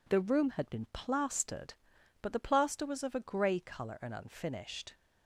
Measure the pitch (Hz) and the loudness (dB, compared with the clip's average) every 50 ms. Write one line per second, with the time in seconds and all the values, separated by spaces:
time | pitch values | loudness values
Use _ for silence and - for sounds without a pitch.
0 | _ - 196 190 185 196 262 294 294 269 - - 143 - - 214 220 _ - - | _ 4 4 4 6 6 4 4 4 4 0 -2 -4 -2 -4 -4 -4 _ -8 -8
1 | - - 262 285 285 262 - - - - - - - - - _ _ _ _ _ | -2 0 2 2 2 0 0 -4 -4 -4 -6 -8 -8 -12 -16 _ _ _ _ _
2 | _ _ _ _ - 202 - 233 - - 277 277 285 285 - - 294 285 285 269 | _ _ _ _ -6 -2 -2 -2 2 4 6 6 6 4 0 -4 -4 -4 -4 -4
3 | 277 262 - 254 226 - - 196 202 196 190 180 _ - - - 123 113 113 - | -4 -2 -2 -4 -4 -2 2 4 4 4 4 2 _ -6 -8 -8 -6 -6 -6 -8
4 | - 120 110 104 - - - - - 160 131 92 - - - - - - - _ | -8 -6 -6 -8 -10 -12 -10 -6 -4 -4 -4 -4 -8 -8 -8 -8 -10 -12 -16 _
5 | _ _ _ _ _ | _ _ _ _ _